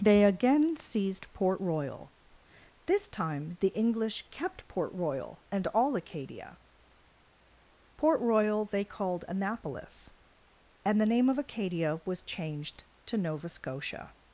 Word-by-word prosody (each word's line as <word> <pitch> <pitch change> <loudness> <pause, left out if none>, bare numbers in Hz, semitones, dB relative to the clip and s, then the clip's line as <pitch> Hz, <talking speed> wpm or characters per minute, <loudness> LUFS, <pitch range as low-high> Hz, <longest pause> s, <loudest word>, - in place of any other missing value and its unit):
They 205 -1 +9
again 265 - +5
seized 195 -9 -3
Port 190 -1 +1
Royal. 155 -8 -3 0.7
This 400 +3 +2
time 160 +2 -4
the 195 - +4
English 225 +1 0
kept 370 +1 -5
Port - - -2
Royal 155 -8 -3
and 190 -4 0
all 235 +10 +3
Acadia. - - -7 1.4
Port 310 -2 +4
Royal 215 -2 +4
they 200 -1 -1
called 180 -4 -3
Annapolis, 195 +5 -5 0.7
and 210 +1 +4
the 215 +1 +4
name 245 +2 +5
of 265 +1 +3
Acadia 175 - -1
was 185 -1 -3
changed 155 -3 -6 0.2
to 230 - -1
Nova 165 -2 -2
Scotia. 135 -3 -7
200 Hz, 125 wpm, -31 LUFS, 170-230 Hz, 1.4 s, They